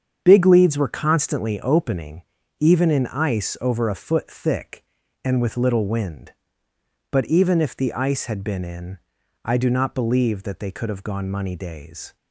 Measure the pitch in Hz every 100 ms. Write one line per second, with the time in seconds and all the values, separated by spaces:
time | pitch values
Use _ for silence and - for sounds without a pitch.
0 | _ _ 175 196 180 180 180 143 139 -
1 | 156 156 - 135 107 104 120 160 143 90
2 | 76 80 _ _ _ _ 156 170 170 143
3 | 127 131 156 110 - - 127 117 113 98
4 | - 165 - - 160 110 - - _ _
5 | _ _ 131 127 120 120 123 120 101 117
6 | 98 71 - _ _ _ _ _ _ _
7 | _ 139 123 165 180 170 151 - 131 98
8 | 135 139 - 104 104 95 87 87 87 95
9 | _ _ _ _ - 123 127 127 131 -
10 | 117 127 123 101 101 95 98 - 110 95
11 | 110 98 95 98 95 87 90 80 73 82
12 | - _ _